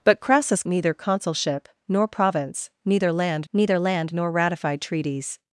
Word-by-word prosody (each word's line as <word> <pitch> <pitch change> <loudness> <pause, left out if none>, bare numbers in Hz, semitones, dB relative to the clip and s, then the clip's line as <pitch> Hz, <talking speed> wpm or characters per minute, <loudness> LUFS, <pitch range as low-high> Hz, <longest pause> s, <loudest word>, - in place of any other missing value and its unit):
But 210 -1 +6
Crassus 265 -8 +3
neither 180 -2 +1
consulship 165 -6 -2 0.2
nor 205 +2 +2
province, 190 -10 -1 0.2
neither 195 -3 +3
land 165 -3 -2
neither 205 -3 +3
land 170 -3 -1
nor 170 0 -1
ratified 170 -4 0
treaties. 145 -4 -4
175 Hz, 140 wpm, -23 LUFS, 160-195 Hz, 0.2 s, But